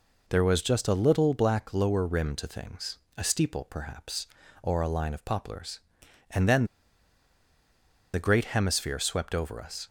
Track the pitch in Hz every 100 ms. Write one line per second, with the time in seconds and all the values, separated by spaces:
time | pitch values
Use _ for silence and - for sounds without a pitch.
0 | _ _ _ 92 92 90 - 123 - 95
1 | 123 160 151 139 110 110 - 98 101 98
2 | 87 85 78 69 - - - - - -
3 | _ - 87 - 156 69 - - 76 -
4 | - - - - - - - 85 82 80
5 | 78 73 - 104 - 53 - - _ _
6 | - - _ 98 95 131 117 _ _ _
7 | _ _ _ _ _ _ _ _ _ _
8 | _ 90 101 107 - 113 95 - - 69
9 | - 90 - 85 80 57 - - -